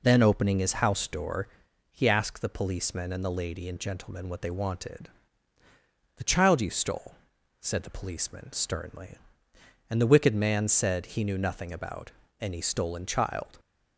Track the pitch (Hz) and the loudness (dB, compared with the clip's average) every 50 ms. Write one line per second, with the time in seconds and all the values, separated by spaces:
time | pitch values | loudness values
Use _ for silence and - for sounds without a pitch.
0 | - 127 123 123 117 107 101 - 110 101 98 95 92 92 - - 120 107 101 - | 6 6 8 8 8 8 6 6 2 2 2 2 0 0 0 2 2 2 2 0
1 | - - - 80 80 80 82 87 98 - - _ _ _ _ _ _ _ _ - | -4 -6 -6 -6 -6 -4 -4 -4 -6 -8 -12 _ _ _ _ _ _ _ _ 0
2 | 131 113 104 107 107 - - - - 104 - - 101 95 95 85 - - - 92 | 2 4 4 2 0 -2 -8 -6 -8 -6 -4 -4 -2 -2 -2 -4 -4 -4 -4 -6
3 | 90 90 92 92 92 92 90 92 87 85 85 95 87 90 90 87 - 101 95 92 | -4 -4 -4 -4 -4 -2 -2 -2 -4 -4 -6 -8 -8 -8 -8 -6 -6 -6 -6 -6
4 | - - 95 90 92 90 90 - - 87 87 92 101 95 90 - - - - - | -8 -10 -10 -10 -8 -8 -8 -6 -6 -6 -4 -2 -2 -4 -4 -6 -8 -12 -12 -12
5 | - - - _ _ _ _ _ _ _ _ _ _ - - _ _ _ _ _ | -16 -18 -20 _ _ _ _ _ _ _ _ _ _ -20 -20 _ _ _ _ _
6 | _ _ _ - - - - 175 190 190 180 135 110 87 - - - - - - | _ _ _ -8 -4 0 4 4 6 6 6 4 2 -2 -2 -2 -2 -2 -4 -6
7 | - - - - _ _ _ _ _ _ _ _ - - - 90 - - - - | -8 -16 -20 -20 _ _ _ _ _ _ _ _ -8 -4 -4 -4 -4 -6 -10 -8
8 | - 95 87 82 - - - 92 - - - - - - - 80 82 - - 90 | -8 -8 -6 -6 -8 -8 -8 -14 -16 -12 -6 -6 -4 -4 -4 -6 -6 -10 -12 -14
9 | 90 95 95 - - - _ _ _ _ _ - - - _ _ _ _ 113 113 | -14 -16 -16 -20 -20 -20 _ _ _ _ _ -20 -20 -20 _ _ _ _ 0 2
10 | 117 117 143 147 - 131 107 101 104 107 107 104 107 107 - - - 98 92 90 | 6 8 8 8 8 6 4 4 2 2 2 2 2 2 0 2 2 2 0 0
11 | 85 - - 117 104 101 98 95 95 92 85 - 95 87 87 85 - - - - | -4 -6 -4 -2 -2 0 0 0 -2 -2 -2 -4 -8 -8 -8 -10 -10 -10 -10 -12
12 | - - - - _ _ _ _ 110 101 90 85 - - - - 90 85 85 85 | -14 -16 -20 -20 _ _ _ _ -6 -6 -6 -4 -4 -4 -2 -2 -2 -2 -4 -6
13 | 90 - - 131 117 - - - - - - - _ _ _ _ _ _ _ | -6 -4 0 0 0 0 -2 -8 -8 -10 -18 -20 _ _ _ _ _ _ _